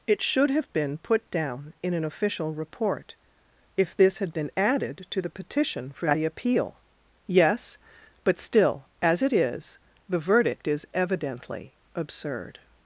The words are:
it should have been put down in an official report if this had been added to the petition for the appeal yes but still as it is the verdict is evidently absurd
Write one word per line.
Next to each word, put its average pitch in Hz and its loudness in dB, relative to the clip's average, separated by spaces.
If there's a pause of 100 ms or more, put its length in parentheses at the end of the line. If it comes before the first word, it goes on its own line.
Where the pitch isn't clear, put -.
it - 2
should 269 2
have 277 -2
been 147 0
put - 0
down 143 -4 (100)
in 180 -2
an 170 -2
official 160 -4
report 156 -4 (640)
if 190 0
this 190 6
had 175 -4
been 151 -4
added 190 -2
to 190 -2
the 170 -6
petition 165 -4
for 156 0
the 156 0
appeal 165 -2 (480)
yes 180 2 (460)
but 180 0
still 160 2 (140)
as 170 2
it 269 0
is 151 0 (320)
the 185 -2
verdict 175 0
is 147 -2
evidently 151 -6 (220)
absurd 147 -8 (260)